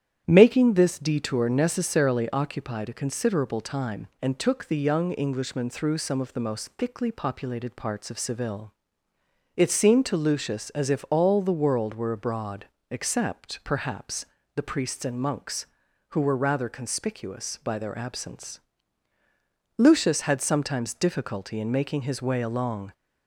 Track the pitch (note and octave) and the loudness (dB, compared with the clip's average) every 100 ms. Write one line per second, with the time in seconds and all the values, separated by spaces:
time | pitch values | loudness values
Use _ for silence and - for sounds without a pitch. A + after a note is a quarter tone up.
0 | _ _ - F3 A#3+ B3+ B3 F#3 F3+ - | _ _ 6 10 10 8 4 6 4 2
1 | D3 D3+ - C3 A#2+ B2+ E3 - E3+ D#3+ | -2 -2 0 0 2 2 2 0 0 2
2 | C#3 B2 A#2 C#3 C#3+ - - A2+ G#2+ - | 2 2 0 -2 -2 -6 -8 -8 -8 -6
3 | C#3 - A#3 F#3 B2+ A2+ - C#3 B2 G#2 | -6 0 0 0 0 -4 -4 -4 -4 -6
4 | A2 _ C3 C3 B3 C4 - D#3 C#3+ D3+ | -10 _ -4 0 -2 -2 -4 0 2 2
5 | F3+ - C#3 C3 C3 C3 A#2+ - D3+ D#3+ | 0 -2 -2 -2 -4 -4 -6 -4 -4 -2
6 | - C3 B2+ C3 A2+ G#2+ - - B3 - | -4 -4 -4 -4 -4 -6 -10 -6 -6 -4
7 | A#3+ - C3+ - B2+ A#2+ A#2+ - A#2 G#2 | -6 -4 -6 -4 -6 -6 -8 -6 -6 -6
8 | - A#2+ - A#2 A#2+ G#2 G#2+ _ _ _ | -8 -8 -6 -4 -4 -6 -12 _ _ _
9 | _ _ _ _ _ - F3+ - G#3 B3 | _ _ _ _ _ 0 2 6 6 6
10 | C4 E3+ D3+ D3 - A2 - D3 C3+ C#3 | 4 0 2 0 -2 -6 -6 -4 0 -2
11 | - D#3 F3+ G3+ F#3+ E3 D3 B2+ A2 A2 | 0 2 4 4 2 2 2 2 0 -4
12 | A#2 A2 A#2+ A2+ G#2+ G2+ - _ _ A#2+ | -4 -2 -4 -4 -6 -8 -14 _ _ -6
13 | - B3 D#3+ - - - - C#3+ C3+ F#2+ | -4 -2 -2 -6 -12 -14 -4 -4 -2 -8
14 | - - - _ _ - - C#3+ B2+ - | -10 -10 -10 _ _ -8 -4 -4 -4 -4
15 | C3 B2 C#3 B2 - - - _ _ _ | -6 -2 -4 -4 -8 -10 -10 _ _ _
16 | _ D#3+ C#3 C3+ C#3 C#3+ A#2+ - A#2+ - | _ -2 0 2 0 0 -4 -6 -8 -6
17 | A2 - G2+ F#2+ - - - A2 G#2+ G2 | -6 -8 -12 -10 -10 -8 -6 -6 -6 -8
18 | B2 - - A#2+ - - _ _ _ _ | -8 -10 -12 -14 -16 -18 _ _ _ _
19 | _ _ _ _ _ _ _ - B3+ D#4+ | _ _ _ _ _ _ _ 4 6 8
20 | - D3+ - C#3 - D3 - C3 A#2 - | 4 0 0 -2 2 0 0 -4 -4 0
21 | F3+ D#3+ - G2+ - A2 G#2+ C3 C3+ D3 | 0 0 -6 -8 -6 -6 -2 -2 -2 -4
22 | C3 C3 B2+ B2+ A#2 A#2+ B2 G#2+ G2 _ | -4 -4 -2 -2 -2 -2 -4 -4 -10 _
23 | _ _ | _ _